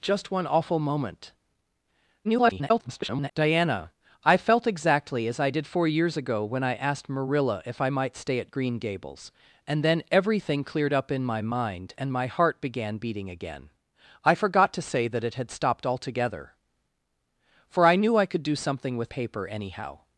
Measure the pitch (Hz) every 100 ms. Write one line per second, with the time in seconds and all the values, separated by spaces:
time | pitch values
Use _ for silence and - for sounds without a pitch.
0 | - 202 - 185 156 151 - 165 147 147
1 | 113 80 - _ _ _ _ _ _ _
2 | _ _ 214 233 240 - 143 226 - -
3 | - 131 139 - 156 165 170 104 80 _
4 | _ _ 151 185 - 240 240 175 160 147
5 | - 127 113 127 139 139 147 180 165 151
6 | 170 156 127 110 104 127 131 113 139 143
7 | - 135 135 147 135 98 120 - 135 139
8 | 131 - - 127 98 - 127 120 113 95
9 | 69 71 - _ _ _ - 151 151 165
10 | - 180 196 214 - 143 139 160 143 143
11 | - 135 127 110 110 120 117 90 92 -
12 | 135 127 127 - 170 - 143 120 107 107
13 | 117 101 95 90 87 73 69 _ _ _
14 | - - 151 165 208 190 196 - - 135
15 | 117 117 117 127 120 - 143 117 127 127
16 | - 120 120 90 67 _ _ _ _ _
17 | _ _ _ _ _ _ _ - 170 180
18 | 214 220 196 180 147 147 - 135 135 120
19 | 117 - 120 107 95 104 98 - 71 73
20 | _